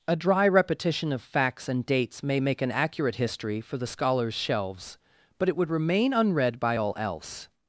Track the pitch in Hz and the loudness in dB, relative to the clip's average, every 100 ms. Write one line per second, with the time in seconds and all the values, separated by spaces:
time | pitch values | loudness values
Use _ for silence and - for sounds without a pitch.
0 | - 165 175 190 202 190 185 156 175 151 | -2 0 2 4 6 6 4 0 0 0
1 | 156 131 - 147 131 - - 127 117 131 | -2 -2 -2 0 0 -2 -4 -2 2 2
2 | 117 - 139 139 135 131 131 117 156 - | 2 -4 -2 0 0 0 -2 0 -2 0
3 | 135 113 117 - 110 107 - 131 120 - | -2 0 -4 -2 -4 -4 -6 -8 -6 -2
4 | 131 131 117 - - 117 95 92 - - | 0 2 0 -4 -2 -2 -2 -8 -16 -20
5 | _ _ _ _ 185 170 165 160 160 190 | _ _ _ _ -2 0 0 0 0 2
6 | 254 247 220 160 123 120 117 117 104 - | 2 2 2 2 0 0 0 0 -2 -2
7 | 107 80 - - - _ | -4 -6 -10 -16 -18 _